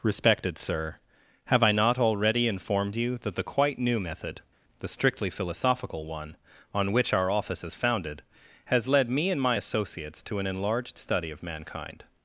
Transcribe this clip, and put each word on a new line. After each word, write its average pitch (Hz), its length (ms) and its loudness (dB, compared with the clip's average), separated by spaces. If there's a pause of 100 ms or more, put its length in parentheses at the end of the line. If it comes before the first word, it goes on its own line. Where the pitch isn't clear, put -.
"Respected 107 540 2
sir, 80 400 -4 (480)
have 123 160 6
I 110 100 8
not 110 280 4
already 113 480 2
informed 101 480 0
you 120 240 -2
that 98 160 -4
the - 80 -2
quite 143 340 0
new 120 220 2
method, 82 420 -6 (360)
the 92 100 -6
strictly - 440 0
philosophical 90 760 -2
one, 78 320 -8 (340)
on 98 200 0
which 123 220 2
our 95 180 2
office 95 320 -2
is 85 100 -8
founded, 87 480 -2 (440)
has 123 220 2
led 131 220 4
me 156 220 0
and 147 100 -2
my 123 160 2
associates 98 720 -4
to 101 160 -4
an 98 60 -2
enlarged 101 520 -2
study 85 320 -2
of 76 140 -10
mankind. 80 580 -10 (220)